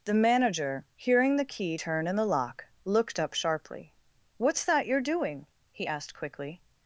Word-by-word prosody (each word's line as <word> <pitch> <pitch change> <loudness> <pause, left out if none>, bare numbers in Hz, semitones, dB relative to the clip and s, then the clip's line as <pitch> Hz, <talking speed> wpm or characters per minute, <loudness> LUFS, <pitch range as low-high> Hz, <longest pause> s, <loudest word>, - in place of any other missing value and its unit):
The 210 0 +1
Manager, 215 - +3
hearing 250 +3 +4
the 285 0 +1
key 180 -10 -4
turn 160 0 -2
in 180 - -1
the 220 +1 +2
lock, 130 - -1 0.2
looked 215 0 +1
up 155 -2 -1
sharply. 160 -2 -3 0.4
"What's 270 +8 +2
that 305 -6 +3
you're 270 +2 +2
doing?" 275 - -2 0.3
he - - -5
asked 150 -1 -5
quickly. 150 +2 -9
195 Hz, 165 wpm, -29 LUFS, 155-250 Hz, 0.4 s, hearing